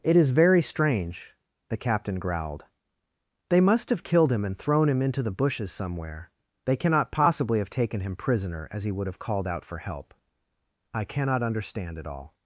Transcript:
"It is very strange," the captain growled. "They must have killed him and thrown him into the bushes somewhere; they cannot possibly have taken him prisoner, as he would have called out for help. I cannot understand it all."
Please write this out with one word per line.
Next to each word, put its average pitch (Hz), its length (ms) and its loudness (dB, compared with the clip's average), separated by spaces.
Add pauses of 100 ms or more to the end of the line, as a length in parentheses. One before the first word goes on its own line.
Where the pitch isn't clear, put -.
"It 170 120 2
is 156 160 6
very 175 300 6
strange," 110 720 -2 (340)
the - 80 -2
captain 104 400 -2
growled. 82 480 -6 (840)
"They 180 120 6
must 208 280 4
have 190 140 0
killed 160 280 4
him 107 120 0
and 95 140 -4
thrown 151 320 2
him 131 120 2
into 135 200 0
the 113 100 -2
bushes 123 400 -2
somewhere; 82 600 -6 (340)
they 131 100 2
cannot 156 360 0
possibly 123 480 2
have 101 100 -4
taken 113 320 -2
him 95 140 -4
prisoner, 92 560 -2
as 101 120 -6
he 107 80 -2
would 95 160 -4
have 92 120 -8
called 98 280 -4
out 87 160 -4
for - 140 -10
help. 76 360 -10 (800)
I 113 120 -4
cannot 135 380 -2
understand 104 540 -4
it 78 100 -10
all." 69 280 -12 (100)